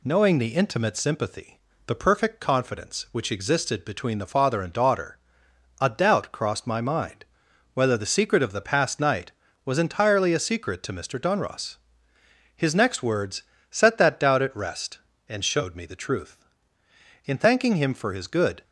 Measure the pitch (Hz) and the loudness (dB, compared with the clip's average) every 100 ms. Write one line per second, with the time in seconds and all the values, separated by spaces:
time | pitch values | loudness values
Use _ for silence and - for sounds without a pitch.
0 | 131 175 208 156 117 131 196 - 113 - | 0 2 4 4 2 0 0 0 -2 -2
1 | 143 156 107 - - _ _ _ - 120 | -2 -2 -6 -8 -18 _ _ _ -8 0
2 | 185 202 220 - - 131 - - - - | 2 2 0 -2 0 0 0 -12 -10 -12
3 | - 117 - 101 98 160 - 104 - 101 | -8 -6 -4 -6 -2 -2 -2 -6 -6 -6
4 | 120 107 95 139 139 110 90 117 127 110 | -4 -4 -2 0 2 0 -4 2 2 2
5 | 76 - _ _ _ _ _ _ 135 110 | -4 -14 _ _ _ _ _ _ -2 2
6 | 190 160 - - 107 110 123 113 120 156 | 4 4 0 -4 -2 -2 -4 -4 -2 -2
7 | 92 - - _ _ _ _ - 131 120 | -4 -10 -20 _ _ _ _ 0 2 2
8 | 107 - 208 185 120 98 - 143 135 - | 0 0 2 2 0 -4 -2 0 0 0
9 | 147 107 - _ _ _ - 131 170 - | 0 0 -6 _ _ _ -4 -2 -2 2
10 | 208 202 185 160 - 226 - 90 - 92 | 2 4 2 0 -2 -4 -4 -8 -8 -10
11 | - 127 175 202 123 - - - _ _ | -8 -6 -4 -2 -4 -8 -12 -14 _ _
12 | _ _ _ _ _ _ 165 170 247 - | _ _ _ _ _ _ 0 2 2 0
13 | 120 104 98 - _ _ _ - 220 220 | -2 -2 -4 -8 _ _ _ 4 4 6
14 | 170 - 139 131 135 104 92 - - - | 4 4 2 4 0 -4 -8 -6 -12 -14
15 | _ _ _ 107 101 135 90 85 82 92 | _ _ _ -6 -2 -2 -4 -10 -14 -12
16 | - 120 76 - _ _ _ _ _ _ | -4 -4 -4 -20 _ _ _ _ _ _
17 | - _ - 135 214 254 254 185 139 123 | -20 _ -6 2 4 4 2 2 2 0
18 | 107 95 87 165 143 87 _ | -4 -4 -4 0 0 -2 _